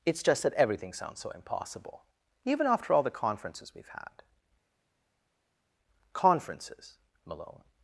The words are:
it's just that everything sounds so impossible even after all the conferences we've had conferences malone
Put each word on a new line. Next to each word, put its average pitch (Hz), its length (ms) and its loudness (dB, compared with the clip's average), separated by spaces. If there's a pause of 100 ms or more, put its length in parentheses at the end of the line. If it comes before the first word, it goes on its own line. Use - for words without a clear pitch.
it's 160 180 0
just 151 200 4
that - 100 2
everything 104 400 2
sounds - 280 -12
so - 100 -10
impossible - 720 -10 (400)
even 285 200 0
after 240 280 2
all 147 100 6
the 131 80 -2
conferences - 640 -6
we've - 160 -18
had - 320 -16 (1900)
conferences - 840 2 (300)
malone 78 340 -12 (240)